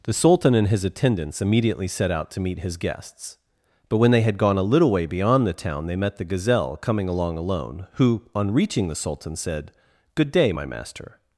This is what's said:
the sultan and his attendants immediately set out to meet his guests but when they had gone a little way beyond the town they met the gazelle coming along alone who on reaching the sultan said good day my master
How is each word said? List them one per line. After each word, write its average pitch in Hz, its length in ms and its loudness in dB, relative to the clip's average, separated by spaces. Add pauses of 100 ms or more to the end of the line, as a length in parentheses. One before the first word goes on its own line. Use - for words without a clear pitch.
the 113 100 -4
sultan 160 420 4
and 107 120 4
his 98 160 0
attendants 92 600 -2
immediately 107 440 2
set 92 220 -2
out 80 220 -4
to - 80 -8
meet 92 200 -4
his 87 160 -6
guests - 640 -10 (500)
but 110 120 0
when 120 100 6
they 120 120 4
had 107 180 0
gone 101 180 4
a 95 60 0
little 139 260 4
way 90 160 0
beyond 101 400 2
the 90 80 0
town 76 320 -6
they 87 100 -4
met 98 220 -2
the 98 80 -8
gazelle 92 500 0
coming 107 320 -2
along 87 300 -2
alone 82 480 -6 (120)
who 120 360 2
on 101 160 0
reaching 123 380 0
the 78 80 -4
sultan 78 400 -8
said 78 360 -6 (440)
good 151 160 0
day 139 220 4
my 73 140 -4
master - 540 -14 (180)